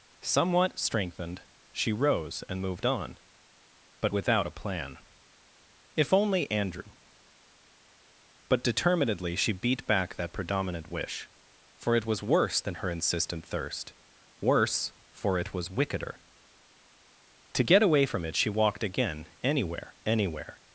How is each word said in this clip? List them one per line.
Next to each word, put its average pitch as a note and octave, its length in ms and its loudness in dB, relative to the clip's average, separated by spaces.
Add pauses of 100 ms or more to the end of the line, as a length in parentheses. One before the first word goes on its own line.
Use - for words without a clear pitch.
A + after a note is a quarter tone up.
(200)
Somewhat F3+ 560 2
strengthened, F2 640 -2 (300)
she - 220 0
rose G#2+ 540 0
and F#2 140 -4
moved F#2 240 -2
on, G#2+ 320 -2 (840)
but G2+ 120 2
without G2+ 360 2
a D2+ 100 -8
plan. D#2 400 -6 (1000)
If D#3 180 4
only G3 380 2
Andrew, G2 340 0 (1600)
But B2 140 2
determinedly A2+ 720 0
she G2+ 180 0
beat A#2+ 320 -2
back F#2+ 300 0
that F2 180 -6
predominant F#2 580 -4
wish, - 380 -6 (460)
for A#2 200 0
it A2 120 2
was G#2+ 160 -2
worse A#2 380 2
than F#2+ 140 -6
her F#2+ 140 -4
insistent E2+ 560 -2
thirst, - 480 -6 (480)
worse, A#2 520 2 (180)
for F#2+ 260 0
it - 160 -2
was F2+ 160 -4
wickeder. F#2 500 -4 (1300)
To B2 100 2
get F3 200 6
away D3+ 240 6
from F#2 180 -2
it D#2 120 -4
she - 120 0
walked G#2+ 360 2
again, F2+ 420 -2 (160)
anywhere, A#2 540 -2 (100)
anywhere. G2 540 -2 (140)